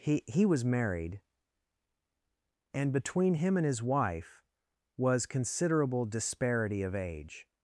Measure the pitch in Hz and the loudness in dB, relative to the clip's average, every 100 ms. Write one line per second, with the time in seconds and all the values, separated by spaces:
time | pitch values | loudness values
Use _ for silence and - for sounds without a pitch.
0 | - 151 - 165 208 147 123 123 113 87 | 0 0 0 2 4 4 2 0 0 -2
1 | 82 98 _ _ _ _ _ _ _ _ | -4 -8 _ _ _ _ _ _ _ _
2 | _ _ _ _ _ _ _ 139 139 135 | _ _ _ _ _ _ _ -2 0 0
3 | - 180 185 165 180 185 151 117 117 139 | -2 0 2 2 2 2 2 0 0 0
4 | 107 82 - - _ _ _ _ _ - | 0 -4 -10 -20 _ _ _ _ _ -2
5 | 127 127 - 135 120 - 175 160 143 123 | 2 2 0 -4 -4 -2 2 2 2 0
6 | 117 113 - - 127 120 107 101 95 98 | -2 -4 -6 -2 0 2 0 0 -2 -2
7 | 92 78 76 - - _ | -4 -6 -12 -18 -20 _